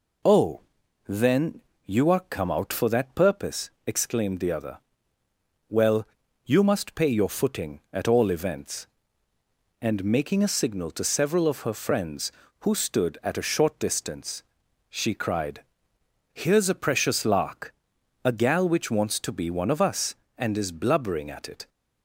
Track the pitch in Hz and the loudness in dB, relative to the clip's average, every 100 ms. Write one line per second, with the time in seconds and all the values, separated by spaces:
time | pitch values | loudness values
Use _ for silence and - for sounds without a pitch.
0 | _ _ 190 202 95 71 _ _ _ _ | _ _ 6 6 4 -4 _ _ _ _
1 | - 101 120 131 160 - _ _ - 101 | -8 2 2 4 0 -6 _ _ -2 2
2 | 151 180 - - 90 78 98 - 117 113 | 4 2 -2 -4 -2 -2 -2 0 0 0
3 | 135 - 190 196 87 - - _ - - | -2 2 2 2 -6 -8 -12 _ -6 -4
4 | - 120 101 92 87 78 69 65 _ _ | -2 0 0 0 -2 -2 -6 -16 _ _
5 | _ _ _ _ _ _ _ 110 110 110 | _ _ _ _ _ _ _ 2 4 2
6 | 104 _ _ _ - 156 202 202 - - | -2 _ _ _ 2 4 4 2 -2 -2
7 | 160 110 95 - 131 - 78 71 _ 95 | 0 2 0 0 -2 -2 -8 -10 _ -2
8 | 110 120 104 85 92 71 71 - - _ | 4 4 4 0 -4 -6 -10 -14 -14 _
9 | _ _ _ _ _ _ _ _ 113 104 | _ _ _ _ _ _ _ _ -4 -2
10 | 98 120 147 196 202 - 127 101 82 - | 0 0 0 0 0 0 -2 -4 -8 -4
11 | 92 - 143 175 160 135 117 107 - 135 | -2 0 0 2 2 0 -6 -4 -2 -2
12 | 82 73 - _ _ _ - 220 - 113 | -2 -6 -10 _ _ _ -2 -2 0 0
13 | 85 - 104 92 - - 156 _ 208 - | 0 -2 -6 -4 -4 0 0 _ -2 -2
14 | - 73 - - _ _ _ _ _ - | -6 -10 -12 -14 _ _ _ _ _ -4
15 | 113 98 - 85 73 71 _ _ _ _ | -4 -2 -2 -2 -4 -8 _ _ _ _
16 | _ _ _ - 151 214 190 175 - 131 | _ _ _ -6 2 2 2 -2 0 0
17 | - - 113 98 76 - - _ _ _ | 0 0 2 2 0 -8 -18 _ _ _
18 | _ _ 131 110 117 170 185 165 - 110 | _ _ -4 0 0 2 2 0 0 -2
19 | 107 - - 95 85 87 95 151 190 - | 0 -2 -6 -4 -4 -2 -2 0 0 0
20 | - - _ - 120 107 95 85 107 156 | -8 -8 _ -6 -2 -2 -4 -4 0 0
21 | 113 80 71 69 - - - _ _ _ | 0 -4 -6 -12 -14 -16 -20 _ _ _